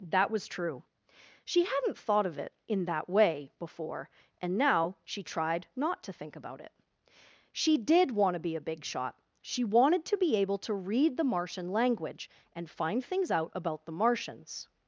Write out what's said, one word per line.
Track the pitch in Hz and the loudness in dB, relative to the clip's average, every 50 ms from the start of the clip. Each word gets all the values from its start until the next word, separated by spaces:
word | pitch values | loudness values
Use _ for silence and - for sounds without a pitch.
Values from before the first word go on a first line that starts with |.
That | 196 160 185 185 196 220 | -6 0 2 2 2 2
was | 220 208 - | 0 -4 -4
true. | - - - 175 170 139 123 - _ _ _ _ _ _ - - - - _ _ | -6 -6 -4 -4 -4 -4 -8 -14 _ _ _ _ _ _ -20 -20 -20 -20 _ _
She | - - 349 349 | 0 2 2 2
hadn't | 427 508 554 523 403 - | 2 0 0 0 0 -2
thought | - - - 208 208 202 | -2 0 2 2 2 2
of | 175 151 147 | 0 -2 -6
it, | 147 - _ _ _ | -8 -10 _ _ _
in | - 214 196 180 | -2 -2 0 0
that | 175 165 156 - | 0 -2 -4 -4
way, | - 180 208 214 175 160 147 143 135 _ _ | 2 4 6 6 6 4 -2 -8 -12 _ _
before, | 175 160 - - 160 151 143 147 143 - _ - _ _ _ _ | -12 -12 -8 -8 -8 -6 -6 -8 -8 -10 _ -20 _ _ _ _
and | - 175 180 | -4 -2 0
now | 208 277 285 208 165 165 175 190 _ _ | 2 2 2 2 2 2 0 -4 _ _
she | - - 208 | -12 -10 -10
tried | 180 - - 175 156 160 165 175 185 _ _ | -10 -6 -4 -2 0 0 -2 -2 -4 _ _
not | 254 285 330 - _ - | -4 -2 -2 -2 _ -8
to | - | -14
think | 156 - 151 151 - | -12 -10 -12 -12 -12
about | 147 - - 131 - | -12 -12 -12 -12 -12
it. | - - _ _ _ _ _ _ _ _ _ - - - _ _ _ _ | -16 -18 _ _ _ _ _ _ _ _ _ -20 -20 -20 _ _ _ _
She | _ - - 320 311 | _ -2 2 2 2
did | 262 208 202 320 359 359 269 | 2 4 4 6 6 6 4
want | 233 202 202 185 180 | 2 2 2 2 2
to | 170 | 0
be | 160 170 160 | -4 -4 -4
a | 156 | -4
big | 147 160 160 156 - | -4 -6 -6 -6 -8
shot. | - - 139 127 123 - _ _ _ _ _ | -8 -6 -4 -4 -4 -6 _ _ _ _ _
She | _ - - 247 247 | _ -8 -4 -2 -2
wanted | 208 202 233 254 294 339 339 320 | 4 6 6 6 6 4 2 2
to | - 415 | -2 0
be | 381 381 320 233 | 2 2 2 4
able | 202 196 185 196 196 | 2 2 0 0 -4
to | - - 208 | -2 -4 -4
read | 196 180 185 214 247 294 320 254 | -4 -2 0 2 4 2 2 2
the | 269 320 | 2 0
Martian | 262 208 175 175 175 - 190 175 180 | 2 2 0 -2 -4 -6 -8 -6 -2
language, | 190 220 240 254 233 180 160 135 - - - - _ - _ _ _ | 0 2 2 2 2 0 -2 -8 -8 -10 -14 -16 _ -20 _ _ _
and | 170 170 156 | -12 -10 -10
find | - - 165 160 190 247 247 | -4 -4 -2 0 0 -2 -2
things | - 370 381 370 262 | -2 -2 -2 0 2
out | 196 165 160 - _ | 0 0 0 -2 _
about | 185 160 165 156 156 _ | -4 -4 -4 -4 -4 _
the | - | -10
Martians. | 160 170 214 233 240 233 - - 123 156 160 - - - - _ _ _ _ | -2 2 2 2 2 2 -4 -10 -12 -14 -16 -14 -14 -14 -14 _ _ _ _